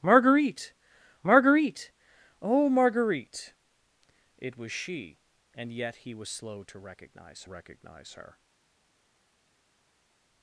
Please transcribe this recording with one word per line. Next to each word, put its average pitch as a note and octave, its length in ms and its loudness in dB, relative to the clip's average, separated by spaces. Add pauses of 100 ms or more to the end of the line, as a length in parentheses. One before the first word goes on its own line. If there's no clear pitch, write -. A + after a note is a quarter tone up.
"Marguerite B3+ 680 4 (520)
marguerite! C4+ 680 4 (500)
Oh, C#4 260 2
Marguerite!"... A#3+ 840 0 (800)
It B2 220 -10
was A2+ 120 -12
she, B2 520 -12 (320)
and A#2 180 -12
yet A#2 320 -10
he B2 100 -12
was G#2+ 140 -14
slow G#2 360 -14
to - 140 -20
recognize F2 680 -20
recognize E2 720 -20
her. - 260 -20 (2000)